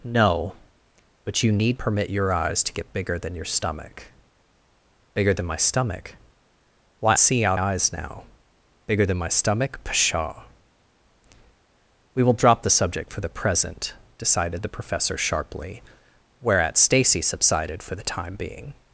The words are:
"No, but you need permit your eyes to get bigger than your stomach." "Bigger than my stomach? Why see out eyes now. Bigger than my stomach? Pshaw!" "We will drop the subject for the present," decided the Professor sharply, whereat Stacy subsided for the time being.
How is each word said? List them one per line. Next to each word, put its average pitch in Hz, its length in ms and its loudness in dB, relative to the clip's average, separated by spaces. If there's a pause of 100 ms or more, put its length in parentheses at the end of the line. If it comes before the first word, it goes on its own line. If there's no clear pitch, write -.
"No, 95 520 2 (680)
but - 180 -2
you 113 80 4
need 110 280 2
permit 104 320 -2
your 98 220 0
eyes 82 320 0
to - 80 -6
get - 200 -8
bigger 87 240 -4
than 87 200 -6
your 82 80 -8
stomach." - 640 -6 (1080)
"Bigger 101 180 2
than 92 120 -2
my 80 100 -4
stomach? 101 640 -2 (840)
Why 110 180 4
see 120 280 4
out 92 140 2
eyes 95 340 0
now. - 300 -10 (640)
Bigger 104 180 4
than 90 140 0
my 85 100 -2
stomach? - 540 -2
Pshaw!" - 600 -2 (1700)
"We 127 80 2
will 123 100 6
drop 117 300 6
the 104 80 -2
subject - 420 0
for - 80 -8
the 90 80 -6
present," - 640 -4 (240)
decided 87 460 -2
the - 60 -6
Professor - 500 -4
sharply, - 640 -4 (580)
whereat 92 340 4
Stacy - 460 4
subsided 80 640 0
for - 120 -8
the 98 80 -12
time 87 320 -6
being. 101 380 -10 (220)